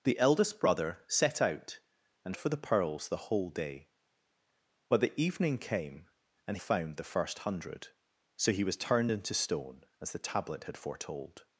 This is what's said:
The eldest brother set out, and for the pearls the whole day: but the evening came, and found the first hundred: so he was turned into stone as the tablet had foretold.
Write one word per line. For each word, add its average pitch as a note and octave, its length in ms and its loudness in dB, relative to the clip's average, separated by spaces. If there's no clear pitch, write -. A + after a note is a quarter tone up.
The - 140 2
eldest D3+ 420 4
brother E2+ 480 2
set - 360 2
out, - 360 -2
and F#2 100 -4
for - 140 -2
the D3 80 0
pearls F2 500 0
the - 80 -2
whole F#2 340 -2
day: D2 380 -6
but A#2 120 6
the A#2+ 200 4
evening D#3+ 380 2
came, D#2 500 -4
and G2 140 -4
found E2 360 0
the - 80 -6
first - 360 -2
hundred: - 480 -6
so - 160 2
he G2 100 2
was F#2 140 2
turned A#2+ 340 2
into G#2+ 240 -2
stone C2 540 -4
as - 100 -8
the - 60 -6
tablet E2 460 -4
had D2 120 -10
foretold. - 720 -8